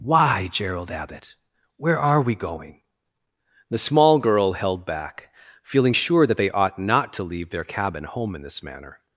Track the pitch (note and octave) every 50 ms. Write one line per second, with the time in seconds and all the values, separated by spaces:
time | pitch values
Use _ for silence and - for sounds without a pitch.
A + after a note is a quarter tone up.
0 | A2+ A#2+ D#3 D#3+ D#3+ C3+ A2 F#2+ F#2+ F2+ - - G2+ F#2 F#2 F2 F2 E2+ D#2+ D#2
1 | D2+ - D2 - - - - _ _ _ _ _ _ _ _ _ C3+ E3 E3 D#3
2 | D3 D3 D3 D3+ C3 A#2+ A2+ G2 - E2+ E2 D#2 D2+ D2+ D2+ _ _ _ _ _
3 | _ _ _ _ _ _ _ _ _ _ _ _ _ _ A#2 A#2 - - D3 D3+
4 | D3+ D#3 D#3 D3 A#2 A#2 G#2 G#2 G2+ F#2+ F2 - G#2 F#2+ F#2 F2+ F2+ - D#2+ D2+
5 | D2+ C#2+ - - - _ _ - - - - _ _ - - C3+ B2+ B2+ A#2 -
6 | - - E3+ E3+ D3+ A#2 A2 - G2 G2 - G2+ G2 F#2+ - - F#2+ G2+ A#2 C#3
7 | C3+ - - - G2 E2+ F2 F2 F2 E2 - E2+ D#2+ - - G#2+ G2+ G2 E2 D#2
8 | D2 - - B2 A#2 G#2+ F2+ D2 C#2+ C#2+ - - D2 D2 C2+ C#2 C#2+ C#2 - _
9 | _ _ _